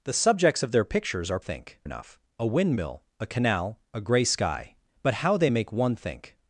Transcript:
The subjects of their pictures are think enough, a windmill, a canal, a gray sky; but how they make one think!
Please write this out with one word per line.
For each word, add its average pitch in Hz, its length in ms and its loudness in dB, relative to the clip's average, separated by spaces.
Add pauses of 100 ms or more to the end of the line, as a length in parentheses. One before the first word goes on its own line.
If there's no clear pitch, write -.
The 131 100 -6
subjects 180 500 4
of 120 80 -4
their 113 140 6
pictures 92 440 -4
are 92 100 -2
think - 440 -10
enough, 58 360 -12 (200)
a 117 60 -2
windmill, 113 580 0 (160)
a 113 60 -6
canal, 107 540 -2 (140)
a 113 80 -6
gray 120 240 2
sky; 78 500 -4 (260)
but 127 140 0
how 190 220 0
they 165 120 2
make 117 240 0
one 120 240 0
think! - 400 -12 (140)